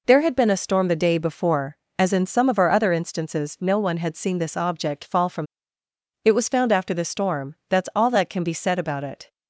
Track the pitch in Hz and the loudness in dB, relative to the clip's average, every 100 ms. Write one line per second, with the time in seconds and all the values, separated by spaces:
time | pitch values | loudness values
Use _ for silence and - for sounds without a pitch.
0 | - 269 320 262 226 196 - 190 185 165 | 6 6 6 2 2 2 0 0 2 2
1 | 170 170 160 - 175 151 139 - _ - | 2 0 -2 -2 0 0 -2 -10 _ -2
2 | 185 190 185 - 262 202 175 202 214 165 | 0 2 0 0 2 2 2 4 2 0
3 | 170 - 160 156 147 - 185 202 196 170 | -2 -8 -4 -4 -4 -4 -2 0 0 -2
4 | 170 - 190 180 160 - 175 170 156 147 | -4 -4 -4 -2 -4 -2 -4 -2 -6 -6
5 | - 180 180 - 151 _ _ _ _ _ | -4 -2 -2 -4 -10 _ _ _ _ _
6 | _ _ 214 208 - 254 247 190 190 175 | _ _ 2 2 0 -2 2 0 0 -4
7 | 170 - 196 147 135 - _ 190 - - | -4 -4 -2 -2 -6 -12 _ -2 0 -2
8 | 240 240 180 190 170 160 190 180 160 143 | 2 2 0 -2 -4 -4 -2 -2 -2 -6
9 | 139 - - _ | -8 -12 -20 _